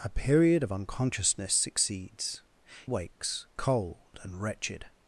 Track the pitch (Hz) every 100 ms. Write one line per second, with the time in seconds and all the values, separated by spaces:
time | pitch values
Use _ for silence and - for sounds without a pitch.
0 | - - - 151 165 170 120 98 98 -
1 | 127 - 95 - 95 - - - - 98
2 | 92 - - - _ _ _ - - 117
3 | 87 _ - - - - - 123 90 -
4 | _ - 95 90 107 - - 92 - _